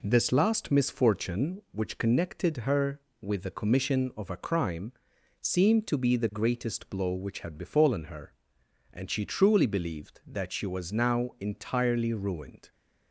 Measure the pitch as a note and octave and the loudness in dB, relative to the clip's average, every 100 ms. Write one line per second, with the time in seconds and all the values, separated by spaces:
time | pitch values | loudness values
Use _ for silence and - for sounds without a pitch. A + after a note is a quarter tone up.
0 | G#2 A#2 - C3 G3 A3+ - C#3+ - - | 4 2 4 2 2 0 2 0 0 2
1 | B2 F#2+ - F2+ D3+ F#3 _ G#2 G#2+ - | 2 2 -2 -2 -2 -4 _ -6 -6 0
2 | A#2 B2 F3+ - E3+ D3 A2 C#3+ C#3 C#3+ | 2 2 0 -2 -2 -2 0 0 0 -4
3 | _ _ G2 G2+ F#2+ - G#2+ C3 - C3 | _ _ -4 -4 -4 -4 2 2 2 0
4 | B2+ - G2 F2 - E3 A2+ E2 G#2+ _ | 0 -4 -8 -8 -2 0 0 -4 -8 _
5 | _ _ _ _ - F3+ G3+ A3+ G#3+ C#3 | _ _ _ _ -2 2 4 4 2 0
6 | B2 B2 A2+ G#2 A2+ A#2+ A2+ - - F#2+ | 2 2 0 0 0 0 -4 -8 -8 -2
7 | F#2 F#2 F#2+ - E2+ D#2 - D3 D3+ F#2+ | -2 -2 -6 -8 -12 -10 -2 4 4 2
8 | D#2 D2+ C#2+ _ _ _ _ _ _ - | -6 -12 -14 _ _ _ _ _ _ -12
9 | F#2 - G2+ - G3+ G#3+ B2+ G2 E2+ D#2 | -6 -4 -4 2 4 6 4 2 -2 -6
10 | D2 - - G2+ F#2 - G2+ F#2 F2 G#2+ | -10 -20 -10 -8 -6 -6 -4 -4 -4 -2
11 | B2 A#2+ B2 - G#2+ G2+ - B2+ B2 A#2+ | 0 0 -2 -6 -6 -6 -4 0 0 0
12 | A#2 A2+ G2 E2+ C#2 - - _ _ _ | -2 -2 -2 -4 -8 -16 -20 _ _ _
13 | _ | _